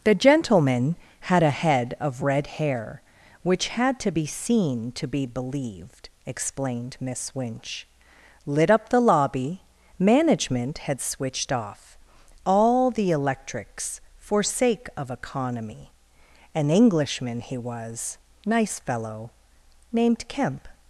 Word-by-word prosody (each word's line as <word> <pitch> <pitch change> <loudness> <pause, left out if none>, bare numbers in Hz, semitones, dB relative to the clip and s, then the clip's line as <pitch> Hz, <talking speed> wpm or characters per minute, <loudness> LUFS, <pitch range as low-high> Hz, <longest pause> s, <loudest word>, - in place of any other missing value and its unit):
"The 215 -1 +6
gentleman 180 - +5 0.3
had 180 -2 +4
a 155 - +6
head 130 -5 +1
of 140 -3 -4
red 140 +1 +1
hair 135 -9 -4 0.4
which 180 +1 +1
had 250 +2 0
to 200 - -1
be 165 -4 -2
seen 145 - -1
to - - -6
be 135 +1 -3
believed," 125 - -9 0.2
explained 125 -1 -5
Miss 130 -2 -6
Winch. 125 -4 -8 0.6
"Lit 155 +5 +3
up 220 0 +5
the 245 - +5
lobby. 145 - +2 0.3
Management 185 - +3
had 145 -6 -4
switched 130 -1 -3
off 65 +1 -6 0.5
all 235 +7 +5
the 215 -6 -1
electrics 135 -4 -3 0.2
for 210 0 0
sake 215 +1 +1
of 140 -3 -7
economy. 115 - -8 0.6
An 150 -2 0
Englishman 150 - +3
he 130 - -9
was. 120 -1 -7 0.3
Nice 220 -2 +1
fellow. 110 0 -7 0.6
Named 235 0 +2
Kemp." 270 0 -4
145 Hz, 120 wpm, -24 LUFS, 125-210 Hz, 0.6 s, The